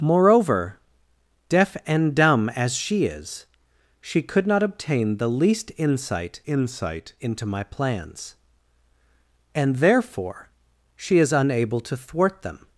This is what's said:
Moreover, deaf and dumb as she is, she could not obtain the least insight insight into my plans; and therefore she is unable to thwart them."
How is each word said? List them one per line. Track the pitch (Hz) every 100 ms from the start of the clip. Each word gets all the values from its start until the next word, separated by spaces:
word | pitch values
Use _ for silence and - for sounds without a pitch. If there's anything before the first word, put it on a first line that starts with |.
Moreover, | 156 175 190 233 175 98 87 - _ _ _ _ _ _ _
deaf | 170 190 -
and | - 156 160
dumb | 143 156 131 110
as | 123 123
she | - - 208
is, | 117 76 78 - - _ _ _ _ _
she | - 170
could | - 196 190
not | 202
obtain | 208 - - 131 110 104
the | 117
least | 123 180 220 - -
insight | 156 131 - 90 87 - -
insight | 143 123 - 87 82 - _
into | 123 110 107
my | 98
plans; | 101 - 135 107 80 - - _ _ _ _ _ _ _ _ _ _ _ _
and | 156 139 131
therefore | 165 247 233 - 90 - - _ _ _ _ _
she | - 180
is | 147
unable | 147 139 120 117 117
to | - 131
thwart | - 160 190 190
them." | 90 - _